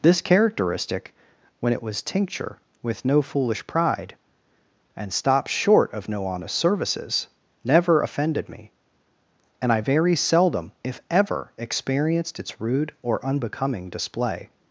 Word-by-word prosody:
This 170 +2 +6
characteristic, 195 - +1 0.5
when 120 0 +2
it 120 - -6
was 110 -2 -4
tincture 195 -1 -3 0.2
with 115 +1 -5
no 145 +3 +5
foolish 135 -6 -2
pride, 165 0 -1 0.8
and 100 -3 -8
stopped 135 0 +2
short 210 - +4
of 105 -1 -7
no 105 -2 -3
honest 90 -1 -5
services, 185 +3 +1 0.4
never 165 +4 +5
offended 150 +1 -2
me; - - -16 0.9
and 125 -2 +3
I 110 - +2
very 155 +10 +3
seldom, 170 +1 +3
if 125 +1 -6
ever, 200 +4 +1
experienced 150 +8 -1
its - - -9
rude 135 +7 -1
or 120 +1 -2
unbecoming 135 -6 -3
display. - - -4
135 Hz, 130 wpm, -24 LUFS, 115-170 Hz, 0.9 s, This